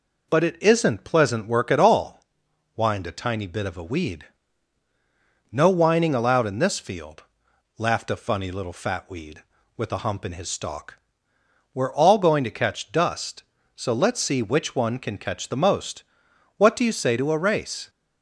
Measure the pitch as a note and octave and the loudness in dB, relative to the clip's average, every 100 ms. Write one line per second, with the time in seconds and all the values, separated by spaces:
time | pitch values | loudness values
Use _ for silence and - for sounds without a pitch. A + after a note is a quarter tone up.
0 | _ _ _ D#3+ E3 - F#3+ A3+ G3 A2+ | _ _ _ 0 0 2 4 4 4 0
1 | - D#3+ C#3 A2+ G#2+ A#2 - C#3 G3 D3 | 0 4 4 2 0 0 2 4 6 4
2 | - - _ _ _ _ _ - A2 G2+ | -2 -14 _ _ _ _ _ -2 0 0
3 | F2 - A#2+ A2+ G2 G#2+ G2 F2 E2+ D3 | -6 -6 -6 -4 -6 -6 -6 -8 -6 -4
4 | D#3 E2 - _ _ _ _ _ _ _ | -4 -8 -16 _ _ _ _ _ _ _
5 | _ _ _ _ _ A2+ E3+ F3+ D#3+ E3 | _ _ _ _ _ 2 2 4 4 4
6 | E3 B2+ A#2+ B2+ G#2+ G2+ F#3 - - F2+ | 2 2 2 2 2 -2 -2 -2 -8 -12
7 | D2+ - _ _ _ _ _ - A2 A2+ | -12 -18 _ _ _ _ _ -4 -2 -2
8 | - G2+ - G#2 F#2+ F#2 F2+ - G#2 F#2 | -2 -6 -2 -4 -4 -8 -8 -8 -6 -6
9 | - F2+ D#2 D#2 _ _ _ - A2+ G2 | -8 -14 -14 -20 _ _ _ -8 -6 -4
10 | A2 G2+ F#2 F2+ F2 - E2+ D2 - - | -4 -6 -8 -10 -10 -8 -8 -10 -14 -20
11 | _ _ _ _ _ _ _ C3 C3 - | _ _ _ _ _ _ _ -6 -4 4
12 | E3 G#3+ F3 D3+ A#2 - A2+ - - D#3 | 6 6 4 4 0 -2 -2 -2 -4 0
13 | E3 - - - _ _ _ - - A#2 | 0 -2 -12 -14 _ _ _ -8 -4 2
14 | G3+ A#3+ - C#3 G2+ C3 - C#3 A2+ B2 | 0 0 -2 -2 0 -2 -2 -2 -2 -4
15 | - G2 - F2+ - B2 F#3 A2+ - - | -8 -6 -8 -8 -6 0 2 2 -4 -14
16 | _ _ _ _ _ _ G#3 A3+ A#3+ - | _ _ _ _ _ _ 4 4 -2 0
17 | C3+ A#2 C#3+ D#3 F#3 G#3+ - - - _ | 0 0 0 0 -2 -2 -6 -12 -14 _
18 | _ _ | _ _